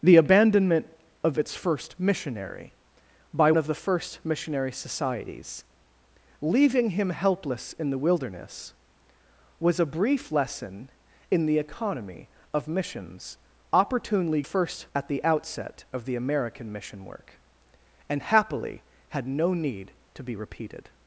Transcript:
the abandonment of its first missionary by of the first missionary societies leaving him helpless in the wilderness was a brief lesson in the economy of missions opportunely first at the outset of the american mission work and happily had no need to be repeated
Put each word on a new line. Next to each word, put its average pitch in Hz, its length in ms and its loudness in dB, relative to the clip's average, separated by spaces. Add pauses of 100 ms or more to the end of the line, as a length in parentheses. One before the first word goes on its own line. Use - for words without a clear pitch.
the 170 120 10
abandonment 185 720 6 (360)
of 151 140 2
its 151 160 -2
first - 460 -4
missionary 113 720 -4 (580)
by 151 240 6
of 151 120 2
the 151 60 0
first - 500 -2
missionary 143 480 -4
societies - 920 -6 (800)
leaving 240 480 4
him 185 200 0
helpless 175 640 -2
in 147 200 -2
the 135 60 -2
wilderness 135 760 -2 (880)
was 170 180 4
a 170 80 4
brief 185 460 -2
lesson 120 580 -4 (400)
in 170 160 2
the 151 140 2
economy 131 680 -8 (240)
of 135 140 -2
missions 98 720 -8 (340)
opportunely 185 680 2
first - 540 -4
at 143 140 -4
the 143 160 -4
outset - 680 -2
of 120 140 -8
the 123 120 -4
american 120 540 -4
mission 98 360 -12
work - 320 -18 (720)
and 143 100 0
happily 160 640 0 (260)
had 127 180 -4
no 156 280 0
need 131 380 -4 (200)
to 135 100 -14
be 120 120 -6
repeated - 560 -12 (160)